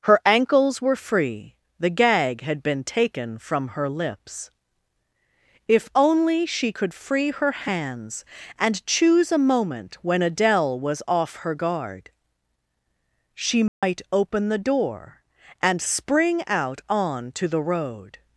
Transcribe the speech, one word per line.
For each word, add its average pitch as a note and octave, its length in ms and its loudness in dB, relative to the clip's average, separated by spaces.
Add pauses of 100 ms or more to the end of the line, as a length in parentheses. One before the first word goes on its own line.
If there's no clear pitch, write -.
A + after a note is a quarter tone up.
Her G#3+ 200 8
ankles C4 560 4
were C4 140 0
free, B2 600 -4 (220)
the F3 120 0
gag E3+ 500 2
had D3 240 -4
been C#3 200 -2
taken A#2+ 540 -4
from C3+ 320 -4
her C#3+ 200 -4
lips. C#3+ 600 -8 (1200)
If A3 260 4
only D#4+ 520 4
she - 260 -2
could F#3 240 -4
free C#4 380 -2
her C#4+ 200 -2
hands C3 720 -6 (360)
and G#3+ 260 0
choose E4 460 4
a D#4 80 2
moment G#3 640 0
when F3+ 180 2
Adele E3+ 580 2
was D3 280 -4
off E3+ 300 0
her D#3+ 180 -6
guard D3 560 -6 (1300)
she A#3 220 0
might F#3+ 400 -2 (100)
open G#3 380 0
the G#3+ 80 -2
door G3+ 640 -4 (400)
and F3+ 180 2
spring E4+ 680 0
out C#3 420 -2
on D3 420 -2
to - 160 -4
the D#3 140 0
road. C#3 560 -6 (200)